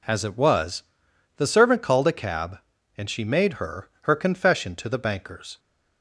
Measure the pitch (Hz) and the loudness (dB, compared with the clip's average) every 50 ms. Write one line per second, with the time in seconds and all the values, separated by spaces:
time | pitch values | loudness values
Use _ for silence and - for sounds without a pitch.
0 | _ - 110 101 107 107 92 120 135 156 123 87 80 85 - - _ _ _ _ | _ -2 -2 -2 -2 -6 -2 2 2 4 4 2 0 -4 -8 -12 _ _ _ _
1 | _ _ _ _ _ _ _ - 147 131 - 214 233 240 254 233 - - 131 131 | _ _ _ _ _ _ _ -4 -4 2 6 6 6 6 6 0 2 2 2 4
2 | 139 170 160 - - 98 82 80 85 92 92 - _ _ _ _ _ _ _ - | 4 2 0 -2 -6 -6 -4 -4 -6 -6 -8 -16 _ _ _ _ _ _ _ -10
3 | 101 101 - - 110 104 127 170 202 202 147 - 92 - 82 92 - _ _ _ | -8 -8 -6 -6 -4 0 0 2 0 0 -2 -4 -8 -8 -8 -12 -14 _ _ _
4 | _ - 151 147 - 185 180 - - 185 165 - - 95 90 - - 117 123 120 | _ 0 0 2 0 -2 -2 2 2 2 2 2 -2 -8 -10 -8 -6 -4 -4 -2
5 | - 110 101 92 _ - 95 - - - - _ _ _ _ _ _ _ _ _ | -2 -2 -4 -4 _ -14 -18 -16 -16 -16 -18 _ _ _ _ _ _ _ _ _